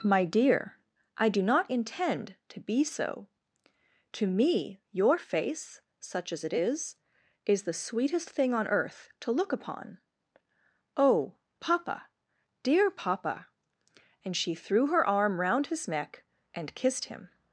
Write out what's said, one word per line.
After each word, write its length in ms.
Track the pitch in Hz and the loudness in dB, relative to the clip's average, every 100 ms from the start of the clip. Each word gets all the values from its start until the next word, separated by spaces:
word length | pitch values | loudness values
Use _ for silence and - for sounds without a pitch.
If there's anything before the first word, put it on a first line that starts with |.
"My 220 | 208 190 | 4 4
dear, 520 | 175 214 262 180 - - _ _ _ - | 4 4 4 4 0 -16 _ _ _ 0
I 100 | 220 | 2
do 160 | 202 | 2
not 260 | 190 285 392 | 2 2 2
intend 680 | 254 226 - 349 160 - - _ | -4 -4 -4 -2 -2 -6 -16 _
to 120 | - | -14
be 240 | - 233 | -4 0
so. 420 | 294 - - - 196 _ _ _ _ _ _ _ _ | 0 -2 -6 -6 -14 _ _ _ _ _ _ _ _
To 140 | - 196 | -4 0
me 520 | 185 294 254 147 190 _ | 2 2 2 -2 -12 _
your 240 | 180 214 339 | 0 2 2
face, 640 | - 165 175 311 - - _ _ | 0 -2 -2 -6 -12 -20 _ _
such 320 | - 180 175 | -8 -8 -6
as 140 | 160 | -8
it 80 | 160 | -4
is, 420 | 160 185 302 - - _ _ _ _ | -2 0 -2 -8 -14 _ _ _ _
is 180 | - 202 | 0 0
the 100 | 175 | 0
sweetest 560 | - - 226 277 339 - | -6 -6 -2 0 -2 -4
thing 240 | - 262 | -2 0
on 140 | 233 214 | 0 0
earth 420 | 196 - - - _ | 0 -2 -8 -20 _
to 120 | - | -2
look 200 | 247 392 | -2 -2
upon." 480 | 269 - - - - _ _ _ _ _ _ _ _ _ | -4 -6 -10 -12 -18 _ _ _ _ _ _ _ _ _
"Oh, 400 | - 277 185 135 _ _ _ | 2 4 4 0 _ _ _
papa; 480 | - 339 - - - _ _ _ _ _ | 0 0 0 -10 -12 _ _ _ _ _
dear 260 | 247 330 403 | 2 4 2
papa!" 580 | - 190 180 156 - - _ _ _ _ _ _ _ | 0 -4 -2 -4 -6 -12 _ _ _ _ _ _ _
and 140 | 190 175 | -6 -4
she 180 | - | -4
threw 320 | 165 - 196 277 | -6 0 2 4
her 180 | 339 | 2
arm 360 | - 202 208 175 | 2 2 2 0
round 260 | 180 240 285 | 0 0 0
his 200 | 320 - | -4 -4
neck 360 | 151 151 - _ _ _ | -4 -6 -14 _ _ _
and 200 | - 147 | -10 -10
kissed 300 | - 262 254 | -2 -2 -2
him. 240 | - - 180 _ _ | -10 -12 -16 _ _